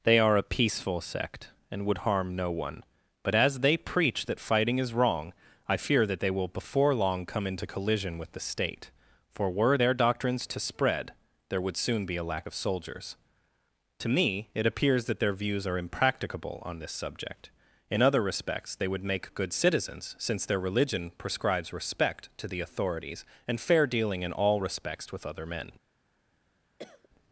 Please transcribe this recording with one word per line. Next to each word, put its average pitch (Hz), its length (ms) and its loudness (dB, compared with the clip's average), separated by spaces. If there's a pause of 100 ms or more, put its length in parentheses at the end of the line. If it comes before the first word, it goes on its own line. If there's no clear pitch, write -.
"They 117 140 8
are 110 180 6
a 101 80 4
peaceful 101 560 0
sect, - 520 -8 (180)
and 101 160 -4
would 101 140 0
harm 95 360 0
no 90 160 0
one; 78 320 -4 (380)
but 101 140 0
as 131 240 4
they 143 180 4
preach - 480 -2
that 101 140 -2
fighting 113 400 2
is 123 160 -2
wrong, 90 360 2 (360)
I 98 100 2
fear 120 300 4
that 98 140 -2
they 98 100 2
will 95 160 0
before 139 480 2
long 92 320 0
come 101 180 -2
into 95 220 -2
collision 98 500 0
with 82 140 -8
the - 80 -10
state, - 500 -4 (400)
for, 98 220 0
were 113 260 4
their 127 180 4
doctrines 123 540 2
to - 140 -6
spread, 90 540 -2 (340)
there 95 120 -2
would 92 140 -2
soon 110 300 0
be 87 100 -4
a 85 80 -2
lack 80 260 -4
of - 80 -12
soldiers. - 600 -6 (840)
To 117 100 -2
me 117 440 0
it 110 120 0
appears 127 400 2
that 110 120 -2
their 104 160 2
views 101 320 -2
are 92 120 0
impracticable 87 880 -2
on 85 120 -8
this 78 140 -10
subject. - 580 -10 (400)
In 110 120 2
other 135 200 6
respects - 540 -4
they 95 120 -2
would 95 160 -4
make 95 300 -4
good 95 200 -4
citizens, - 640 -2
since 104 260 -4
their 98 160 0
religion 92 520 0
prescribes - 600 -2
respect - 640 -4
to - 120 -10
the 90 120 -6
authorities 85 640 -4 (240)
and 117 100 -2
fair 160 280 4
dealing 107 380 0
in 87 100 -2
all 104 260 4
respects - 540 -6
with 95 120 -10
other 78 220 -6
men. 82 240 -8 (1600)